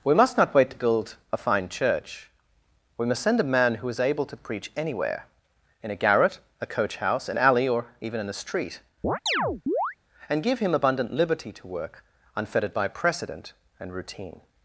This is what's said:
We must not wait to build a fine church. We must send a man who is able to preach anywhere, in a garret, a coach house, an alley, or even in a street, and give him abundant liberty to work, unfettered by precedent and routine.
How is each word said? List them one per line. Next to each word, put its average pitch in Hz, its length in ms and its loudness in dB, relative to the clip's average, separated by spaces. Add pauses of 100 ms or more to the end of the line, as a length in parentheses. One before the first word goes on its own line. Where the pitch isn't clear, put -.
We 143 120 4
must 247 200 6
not - 200 2
wait 131 160 6
to - 60 -16
build 113 400 0 (140)
a 110 60 -2
fine 101 320 0
church. - 640 -2 (680)
We 117 80 0
must 120 160 0
send 226 200 2
a 185 40 2
man 127 320 2
who 123 140 -6
is 113 100 -6
able 143 260 0
to - 120 -14
preach - 360 -8
anywhere, 90 520 -4 (580)
in 107 80 -6
a 101 40 -4
garret, 113 440 4 (220)
a - 40 -4
coach - 320 -2
house, 110 300 -2
an 98 80 -4
alley, 127 320 4
or 117 180 0 (140)
even 113 200 -6
in 101 100 -6
a 98 40 -8
street, - 460 -8 (1500)
and 151 140 0
give 240 160 0
him 180 160 2
abundant 131 360 0
liberty 151 420 -2
to - 140 -18
work, 82 380 -8 (320)
unfettered 107 380 -2
by 101 120 0
precedent 101 680 -4 (260)
and 90 160 -12
routine. 90 460 -12 (240)